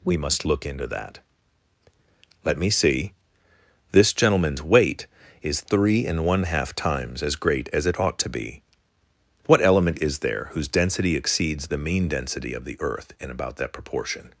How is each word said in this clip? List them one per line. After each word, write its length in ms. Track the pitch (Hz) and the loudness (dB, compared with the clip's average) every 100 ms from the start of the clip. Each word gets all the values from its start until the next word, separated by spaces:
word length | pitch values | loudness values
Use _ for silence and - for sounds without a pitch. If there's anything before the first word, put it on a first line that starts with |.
We 140 | 92 85 | 0 0
must 280 | 71 - | -2 -4
look 200 | 78 73 | -2 -2
into 220 | 73 67 62 | -2 -8 -6
that. 320 | 53 - - _ _ _ _ _ _ _ _ _ _ _ _ | -8 -10 -18 _ _ _ _ _ _ _ _ _ _ _ _
Let 140 | - 71 | -2 0
me 140 | 90 | 0
see? 420 | - 78 65 95 _ _ _ _ _ _ _ _ | 2 2 2 -4 _ _ _ _ _ _ _ _
This 220 | 95 104 | 6 6
gentleman's 500 | - 113 98 78 69 | 4 2 2 0 -2
weight 420 | 78 120 87 - - _ - _ | 4 6 6 -2 -14 _ -20 _
is 180 | 78 73 | -6 -6
three 440 | - 101 104 110 - | 0 2 4 2 2
and 180 | 82 | 0
one 180 | 82 95 | 2 2
half 300 | 87 80 67 | 0 -2 -2
times 480 | - 85 69 60 62 | -4 -2 -2 -4 -6
as 140 | 73 | -4
great 340 | 76 82 69 69 | 0 0 0 0
as 140 | 78 | 0
it 140 | 82 - | 0 0
ought 180 | 95 - | -2 -2
to 100 | - | -6
be. 340 | 60 55 - _ _ _ _ _ _ _ _ | -4 -8 -12 _ _ _ _ _ _ _ _
What 160 | - 160 | 4 6
element 400 | 95 95 85 78 | 8 6 4 0
is 180 | 78 71 | -4 -2
there 300 | 65 53 - | -4 -4 -6
whose 140 | 82 71 | -6 -2
density 480 | 90 90 - 92 | 0 0 0 0
exceeds 520 | 76 - - 82 76 - | 0 -2 -2 -2 -4 -6
the 100 | 71 | -4
mean 300 | 76 92 87 | -2 -2 0
density 460 | 69 65 - 64 | -2 -4 -8 -8
of 120 | 62 | -8
the 120 | 64 62 | -10 -6
earth 340 | 73 55 - - | -6 -6 -10 -16
in 100 | 69 | -12
about 280 | 64 64 65 | -8 -8 -6
that 160 | 65 | -8
proportion?" 560 | - - 65 - - - _ | -8 -8 -6 -6 -10 -12 _